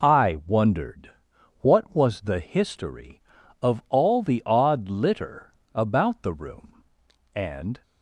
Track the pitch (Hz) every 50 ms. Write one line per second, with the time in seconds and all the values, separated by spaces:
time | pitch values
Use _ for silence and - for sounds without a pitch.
0 | 147 143 151 143 120 95 80 78 76 87 107 107 107 110 95 85 71 60 - -
1 | - - _ _ _ _ _ _ _ _ _ _ - 127 165 220 - - - 160
2 | 139 123 101 - 101 101 95 90 82 - - 180 202 - - - - 73 64 58
3 | 57 - - _ _ _ _ _ _ _ _ _ - 123 117 110 _ _ - 131
4 | 151 196 240 247 208 - 127 113 - - 110 120 135 151 151 131 101 92 98 98
5 | 120 185 214 - 85 - - - - _ _ _ _ _ _ 110 113 107 101 139
6 | 190 240 240 _ - 95 82 73 76 67 58 - - - _ _ _ _ _ _
7 | _ _ _ _ _ _ _ 104 98 85 71 67 73 101 123 - _ _ _ _